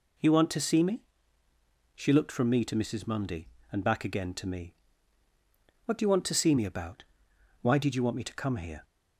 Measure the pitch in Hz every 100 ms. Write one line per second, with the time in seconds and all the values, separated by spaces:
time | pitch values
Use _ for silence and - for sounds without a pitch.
0 | _ _ 156 160 165 156 - 160 180 240
1 | _ _ _ _ _ _ _ _ _ -
2 | - 143 - - 120 123 110 110 104 110
3 | 104 110 95 82 - - _ 104 98 110
4 | 101 98 90 87 98 90 85 _ _ _
5 | _ _ _ _ _ _ _ _ - 226
6 | 208 190 - 160 165 139 101 92 85 -
7 | _ _ _ _ _ _ 120 143 143 123
8 | 123 123 113 - 139 117 82 76 _ _
9 | _